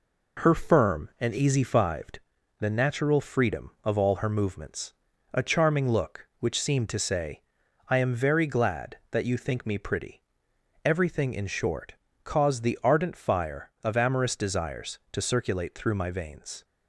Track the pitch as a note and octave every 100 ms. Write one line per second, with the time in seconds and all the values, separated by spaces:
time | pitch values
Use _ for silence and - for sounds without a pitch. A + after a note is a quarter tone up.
0 | _ _ _ - E3 D#3+ - D#3+ G#2+ D#2
1 | F2 _ A#2+ G#2+ C#3+ C3+ A#2+ B2 F2+ D#2
2 | - - _ _ _ _ G#2 G#2+ C#3 -
3 | D3 D3 - - A#2+ D#2+ A#1+ _ G#2+ G#2
4 | G2 G2 A2 G#2+ G2 - D2+ - - _
5 | _ _ _ - - - D#3+ D3 C3 A2
6 | D#2 - - _ A#2+ - - C#3 A2+ G#2+
7 | - F2+ D#2+ - _ _ _ _ - C3
8 | B2+ A#2 C3+ D#3 D#3 B2 A2+ D#2 A#1 -
9 | _ A#2 G2 A#2+ - B2+ A2+ G2+ - F#2
10 | - - _ _ _ _ _ _ C#3+ D#3+
11 | F3 - C3+ G#2+ G2 - A2+ D2 - -
12 | _ _ - D#3 C#3+ B2+ A#2+ - A#2 D#3
13 | F3 - - F#2+ D#2+ C#2 - _ A2+ A2+
14 | B2 C3 B2+ - G2+ F#2 D#2+ B1 - -
15 | _ - - B2 - F#2 F2 - - G2+
16 | F2 F#2 D#2 C#2+ - - _ _